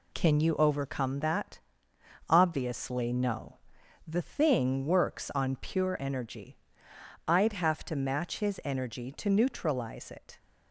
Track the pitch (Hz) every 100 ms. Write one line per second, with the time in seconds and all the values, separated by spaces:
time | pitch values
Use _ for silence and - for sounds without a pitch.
0 | _ - 165 147 160 - 151 143 143 -
1 | 131 139 156 180 - - _ _ _ _
2 | - - - 170 185 151 123 123 - 123
3 | 120 123 127 - - - - - - -
4 | - 165 - - 311 196 127 135 139 185
5 | 135 - - 139 135 135 - 185 185 185
6 | 139 135 117 113 113 - _ _ - -
7 | - - - 175 220 196 170 151 - 147
8 | 135 139 170 - 208 196 147 135 127 127
9 | 123 - 202 196 254 - 165 131 113 120
10 | - - - - _ _ _